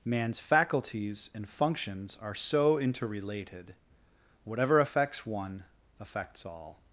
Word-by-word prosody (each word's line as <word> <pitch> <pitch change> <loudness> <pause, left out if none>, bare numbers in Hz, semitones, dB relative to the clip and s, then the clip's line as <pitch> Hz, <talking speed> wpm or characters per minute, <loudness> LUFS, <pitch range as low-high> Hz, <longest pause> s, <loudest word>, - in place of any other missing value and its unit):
Man's 115 -1 -1
faculties 110 -10 +2
and 105 -2 -10
functions 100 -7 -2
are 105 -1 -7
so 150 +6 +4
interrelated 105 -8 -5 0.7
whatever 130 +7 +4
affects 145 -3 +1
one 95 -3 -7 0.3
affects - - -7
all. 85 -1 -14
110 Hz, 105 wpm, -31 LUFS, 100-140 Hz, 0.7 s, so